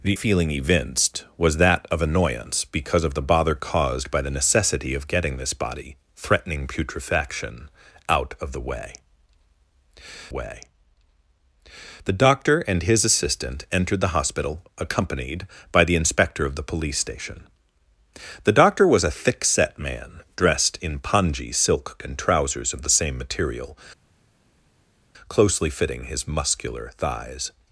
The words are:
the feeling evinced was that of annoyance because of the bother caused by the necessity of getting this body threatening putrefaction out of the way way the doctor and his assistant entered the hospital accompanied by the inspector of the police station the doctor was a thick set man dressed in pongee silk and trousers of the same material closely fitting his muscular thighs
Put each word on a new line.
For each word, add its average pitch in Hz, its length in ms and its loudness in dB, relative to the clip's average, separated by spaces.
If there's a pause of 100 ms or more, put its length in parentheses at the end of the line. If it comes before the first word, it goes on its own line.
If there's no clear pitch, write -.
the 98 140 0
feeling 95 360 2
evinced 69 760 0 (120)
was 82 200 2
that 87 340 4
of 85 100 0
annoyance 78 640 0
because - 400 0
of 73 120 -2
the 78 60 -2
bother 80 340 4
caused 65 540 -2
by 73 120 0
the 69 100 -4
necessity 69 640 0
of 69 140 -8
getting 80 260 0
this 64 180 -6
body 69 440 -8 (180)
threatening 73 520 0
putrefaction 71 1000 -6 (380)
out 73 320 0
of 67 140 -6
the 65 80 -6
way 62 320 -8 (1300)
way 64 320 -10 (1400)
the 98 80 0
doctor 135 460 6
and 87 240 0
his 107 200 4
assistant - 680 -2
entered 92 300 0
the 92 160 0
hospital 73 460 -2 (160)
accompanied 82 680 -4 (280)
by 87 100 8
the 85 120 4
inspector 80 500 0
of 69 100 -4
the - 80 -8
police 80 360 -4
station - 440 -10 (1040)
the 110 80 6
doctor 190 340 6
was 101 160 6
a 73 80 0
thick - 320 0
set - 340 0
man 64 440 -10 (160)
dressed - 440 2
in 76 180 -6
pongee 78 540 0
silk - 500 0
and 69 160 -10
trousers 71 540 0
of - 100 -12
the - 60 -4
same 71 280 0
material 62 600 -6 (1500)
closely 95 400 4
fitting 64 340 -4
his - 240 -8
muscular 62 720 -4
thighs 62 540 -6 (200)